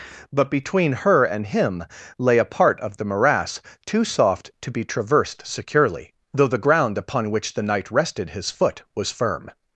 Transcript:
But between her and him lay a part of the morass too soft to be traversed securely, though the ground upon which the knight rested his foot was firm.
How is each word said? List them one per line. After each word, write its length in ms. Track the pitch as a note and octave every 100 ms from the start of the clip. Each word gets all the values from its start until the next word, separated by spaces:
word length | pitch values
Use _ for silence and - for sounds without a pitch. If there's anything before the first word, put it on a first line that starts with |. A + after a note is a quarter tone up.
| - - -
But 160 | C#3 C#3
between 540 | C#3 - F#3+ E3 B2
her 200 | G3+ E3
and 200 | A#2+ G#2
him 380 | G#2 G#3+ C#3 F2 E2+ - - -
lay 220 | B2 A#2+
a 60 |
part 360 | G#2+ - F3 -
of 160 | G#2+ -
the 80 |
morass 560 | G#2 G2 C3+ A#2 E2+ - - -
too 180 | - G#3+
soft 460 | A3+ - G#2+ F2+ - _
to 100 | -
be 120 | A#2
traversed 640 | A2 B2+ G#2+ C#3+ F#2+ -
securely, 720 | - - - D3+ C3 D2+ - _ _
though 160 | C3+ C3+
the 80 | B2
ground 400 | C#3+ D#3+ B2 G#2
upon 320 | - C3 G#2+
which 240 | G#2+ -
the 80 | -
knight 300 | G#2 G#2 -
rested 400 | A#2 D#3+ - F2
his 180 | G2 -
foot 320 | - F3+ - _
was 160 | - G2+
firm. 400 | - A2+ D2 - _ _